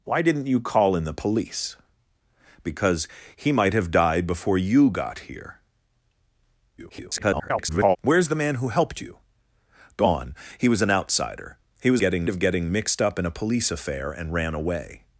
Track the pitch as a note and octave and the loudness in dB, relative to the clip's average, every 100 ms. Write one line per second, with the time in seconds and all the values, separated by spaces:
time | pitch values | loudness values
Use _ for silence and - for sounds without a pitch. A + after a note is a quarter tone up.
0 | - C#3 E3 D3+ C3+ B2 A#2+ A2 G2+ F2+ | -2 2 2 2 2 0 2 4 4 4
1 | D#2 - G#2 A2 - - - - _ _ | -2 -2 0 0 -2 -8 -10 -12 _ _
2 | _ _ _ _ _ - - D2+ G2 E2+ | _ _ _ _ _ -10 -8 0 2 2
3 | - - - - D3 C3+ G2 A2 F2 E2+ | -2 -12 -20 -4 0 2 4 2 2 4
4 | E2+ E2+ F2 F2 - F#2+ F#2 C3 C#3 F2 | 4 2 0 -4 0 0 4 6 6 2
5 | A#1+ - - - - - _ _ _ _ | -6 -10 -14 -14 -14 -20 _ _ _ _
6 | _ _ _ _ _ _ _ - - - | _ _ _ _ _ _ _ -20 -18 -16
7 | - - G2+ F#2+ - - - D#2+ G2+ F2+ | -10 -2 0 0 -2 -4 -2 2 2 2
8 | A#2+ E3+ E3 D#3 D3 C3 B2+ G2+ D#3 - | 4 2 2 -2 -2 -2 -2 0 -2 -4
9 | - - _ _ _ _ _ _ - - | -14 -16 _ _ _ _ _ _ -18 0
10 | G2 D2+ B1 - - - B2 G#2+ G2+ G2 | 2 2 -4 -14 -18 0 2 2 2 0
11 | - - A#1+ G1+ - - _ _ B2+ B2 | 0 -4 -4 -8 -16 -20 _ _ 2 4
12 | F#2+ F2 E2+ F#2 F#2 F2+ E2+ G2+ - - | 2 0 -2 0 0 0 -2 -2 -2 0
13 | G#2 G2 F2 - A2 A#2+ A2+ D#2+ - C#2 | 0 0 -4 -4 -2 -2 -2 -6 -6 -6
14 | C#2 D2+ D#2+ E2+ D#2+ D#2 D#2+ E2+ G#1+ - | -8 -8 -4 -2 -2 -2 -4 -4 -8 -18
15 | _ | _